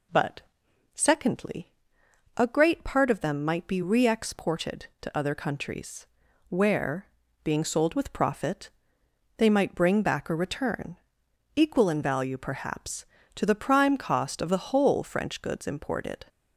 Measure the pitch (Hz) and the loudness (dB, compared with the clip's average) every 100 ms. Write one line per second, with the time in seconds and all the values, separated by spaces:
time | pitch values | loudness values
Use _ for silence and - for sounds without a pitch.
0 | _ 160 - - _ _ _ _ _ - | _ 0 0 -6 _ _ _ _ _ 0
1 | - 311 233 - - - - _ _ _ | 2 4 2 -2 -8 -12 -12 _ _ _
2 | _ _ _ - 240 - 330 - - 269 | _ _ _ -2 0 4 4 4 -2 2
3 | 269 202 156 143 151 170 - 185 175 233 | 2 2 0 -2 -2 -2 -2 -4 2 4
4 | 247 226 - - - 165 - - - _ | 4 2 -6 -6 -4 -4 -6 -10 -18 _
5 | - 151 143 147 151 147 - - - - | -6 -2 -2 -2 -4 -6 -6 -8 -10 -16
6 | - _ _ _ _ 180 208 170 135 156 | -20 _ _ _ _ 0 2 2 -2 -6
7 | - _ _ _ - 151 156 165 165 277 | -10 _ _ _ -2 0 0 0 0 0
8 | - - 139 139 139 196 - _ _ _ | -6 -2 -2 -2 -6 -6 -14 _ _ _
9 | _ _ _ - 220 208 190 - 175 208 | _ _ _ 0 4 4 2 2 2 4
10 | 190 143 - 160 185 - 262 - - 175 | 2 -2 -2 -4 -4 -4 -4 -4 -8 -14
11 | _ _ _ _ _ - 311 - 190 151 | _ _ _ _ _ 2 2 4 4 4
12 | 143 131 131 131 - 139 - - - - | 0 0 -2 -4 -6 -6 -6 -8 -10 -12
13 | - _ _ - 202 208 - 277 277 277 | -14 _ _ -2 0 0 4 4 4 2
14 | - 131 135 - 160 185 - 269 269 - | 0 0 0 -4 -2 -2 0 2 4 2
15 | - - - - - - - 147 - - | -2 -6 -6 -6 -6 -6 -6 -8 -6 -6
16 | - 50 - _ _ | -6 -10 -14 _ _